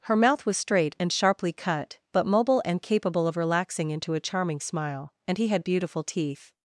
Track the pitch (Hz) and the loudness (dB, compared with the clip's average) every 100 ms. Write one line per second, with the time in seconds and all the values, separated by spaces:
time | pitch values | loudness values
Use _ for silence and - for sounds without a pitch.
0 | - 220 233 294 - 190 - 196 151 - | 2 4 4 4 -2 -4 0 2 2 0
1 | 175 - 190 196 175 - - 151 - - | -2 2 2 2 -2 -4 -2 -2 -4 -14
2 | _ 190 180 208 240 262 - 175 - 214 | _ 0 4 2 4 2 2 -4 0 0
3 | 190 170 165 165 165 170 180 - 156 151 | 0 0 0 0 0 0 -2 -4 -4 -4
4 | - 156 - 190 175 147 - 165 151 139 | -4 -4 -2 -2 -2 -4 -6 -4 -4 -8
5 | 139 _ - 185 226 196 170 180 175 165 | -12 _ -6 -2 0 0 0 -2 0 -6
6 | 147 185 151 139 - _ | -4 -4 -4 -6 -16 _